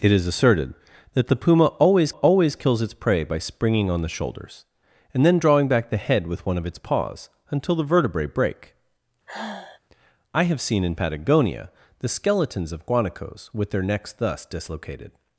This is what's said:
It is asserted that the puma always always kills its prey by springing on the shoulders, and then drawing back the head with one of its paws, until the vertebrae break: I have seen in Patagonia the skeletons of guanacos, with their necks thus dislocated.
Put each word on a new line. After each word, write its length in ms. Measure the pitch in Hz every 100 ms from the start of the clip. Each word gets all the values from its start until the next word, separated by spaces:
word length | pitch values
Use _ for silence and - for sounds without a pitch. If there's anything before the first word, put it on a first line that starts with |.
It 100 | 104
is 140 | 101
asserted 480 | 87 - 127 90 65 - _ - _
that 140 | 131 120
the 80 |
puma 320 | 127 - 165 160
always 440 | - 165 196 151
always 440 | - - 190 160
kills 280 | - 139 113
its 100 | 113
prey 320 | - 120 90
by 140 | 76 80
springing 520 | - - 117 110 98
on 120 | 87
the 80 | 80
shoulders, 560 | - 67 - - - _ _ _ _ _
and 100 | 127
then 140 | 156 180
drawing 300 | 160 147 139
back 200 | 120 -
the 80 | 110
head 300 | - 120 82
with 180 | 87
one 140 | - 90
of 80 | 85
its 120 | -
paws, 520 | - 131 57 - - _ _
until 240 | 143 -
the 80 | 170
vertebrae 440 | 143 175 127 85 76
break: 480 | - 107 - - _ _ _ _ _ - - 220 196 - - _ _ _ _ _ 143
I 80 |
have 160 | 175 147
seen 240 | - 104
in 100 | 90
Patagonia 760 | 85 85 76 80 156 110 60 - _ _ _
the 100 | 123
skeletons 640 | - 202 202 107 101 80
of 140 | 82 -
guanacos, 640 | 123 98 - - - -
with 200 | 110 101
their 100 | 98
necks 300 | 92 104 -
thus 340 | - 110 71 -
dislocated. 640 | 85 - 80 - 65 - _ _